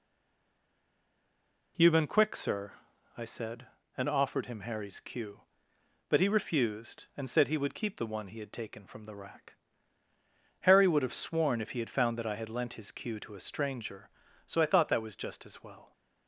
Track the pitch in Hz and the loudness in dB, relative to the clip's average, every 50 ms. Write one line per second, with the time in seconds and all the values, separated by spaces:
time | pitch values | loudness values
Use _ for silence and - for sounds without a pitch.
0 | _ _ _ _ _ _ _ _ _ _ _ _ _ _ _ _ _ _ _ _ | _ _ _ _ _ _ _ _ _ _ _ _ _ _ _ _ _ _ _ _
1 | _ _ _ _ _ _ _ _ _ _ _ _ _ _ _ - 165 170 156 160 | _ _ _ _ _ _ _ _ _ _ _ _ _ _ _ 6 6 8 8 6
2 | 156 - - 214 214 208 - - - 123 104 101 101 101 - - _ _ _ _ | 2 4 4 4 4 4 0 -4 -2 0 -2 -2 -4 -8 -12 -18 _ _ _ _
3 | _ _ _ - 117 - - - 113 110 120 117 127 - _ _ _ _ _ - | _ _ _ -10 -8 -6 -6 -6 -6 -6 -6 -10 -14 -20 _ _ _ _ _ -4
4 | 127 143 143 139 139 131 - 139 117 - 120 107 92 120 113 110 104 101 - - | -2 0 2 2 2 2 0 -4 -4 -4 -8 -8 -6 -4 -4 -4 -4 -6 -8 -10
5 | _ - - 123 110 104 101 - _ _ _ _ _ _ _ _ _ _ _ _ | _ -8 -6 -6 -6 -6 -8 -14 _ _ _ _ _ _ _ _ _ _ _ _
6 | _ _ 156 139 185 202 208 208 - - 170 143 123 110 104 107 117 - - - | _ _ 2 4 4 4 2 0 0 2 2 2 2 2 0 -6 -10 -12 -14 -16
7 | - _ _ - 131 127 - 165 143 127 156 147 139 143 - - - 208 - - | -16 _ _ -6 -4 2 4 4 4 4 2 0 -2 -2 -2 -4 -6 -6 -2 -4
8 | 120 110 107 107 104 95 98 113 107 101 - - 113 104 - 110 98 - - 113 | -4 -4 -2 -6 -6 -8 -8 -10 -10 -8 -6 -8 -8 -8 -8 -16 -16 -14 -14 -12
9 | 107 107 104 101 98 95 95 - _ - - _ _ _ _ _ _ _ _ _ | -12 -10 -10 -10 -12 -14 -16 -18 _ -20 -20 _ _ _ _ _ _ _ _ _
10 | _ _ _ _ _ _ _ _ _ _ _ _ - 185 190 196 196 185 160 147 | _ _ _ _ _ _ _ _ _ _ _ _ 6 8 8 8 8 6 4 4
11 | 131 120 - - - - 165 160 160 147 123 113 107 - - 120 117 - - 139 | 2 0 -4 -4 -6 -2 0 2 2 2 2 0 -2 -4 -4 -6 -6 -2 2 2
12 | 123 120 117 113 113 110 104 101 113 107 110 120 123 117 - - 104 - - - | 2 2 2 -2 -4 -4 -4 -4 -6 -6 -4 -4 -4 -4 -6 -8 -10 -10 -10 -8
13 | - 127 113 104 - - 104 95 - - - - 143 139 135 123 107 - 98 98 | -6 -6 -6 -6 -8 -10 -10 -8 -8 -8 -2 -2 -2 -2 -2 -6 -8 -8 -10 -12
14 | 104 - _ _ _ _ _ _ _ - - 165 160 151 - 180 156 - 139 117 | -16 -20 _ _ _ _ _ _ _ -2 2 2 4 6 6 4 4 4 2 0
15 | 110 110 101 - - 104 - - - 110 - - - 107 101 110 - - _ _ | 0 -4 -6 -6 -6 -6 -6 -8 -12 -14 -14 -14 -14 -16 -16 -18 -20 -20 _ _
16 | _ _ _ _ _ | _ _ _ _ _